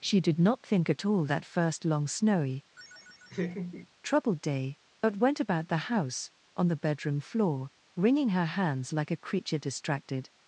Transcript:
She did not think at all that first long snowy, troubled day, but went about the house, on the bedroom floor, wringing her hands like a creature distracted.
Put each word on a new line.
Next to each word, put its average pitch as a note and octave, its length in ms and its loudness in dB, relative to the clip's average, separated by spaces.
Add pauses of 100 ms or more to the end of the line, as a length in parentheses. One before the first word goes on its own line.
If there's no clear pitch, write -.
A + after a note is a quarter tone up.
She - 180 4
did E3 200 2
not G3+ 240 4
think F3 260 2
at D#3+ 160 -2
all G3+ 200 2
that C#3+ 200 -2
first E3+ 400 -2
long D3+ 220 2
snowy, D3+ 560 0 (1400)
troubled B3 380 2
day, C3+ 360 -2 (240)
but G#3+ 160 0
went C4+ 240 2
about E3+ 260 0
the D#3+ 260 -2
house, D3+ 380 -4 (240)
on F3+ 140 2
the E3 80 0
bedroom D3 420 -2
floor, C#3+ 500 -2 (280)
wringing B3+ 320 4
her F3+ 160 2
hands D#3+ 480 -2
like D3+ 180 -2
a - 60 -2
creature - 420 -4
distracted. C#3 680 -4 (200)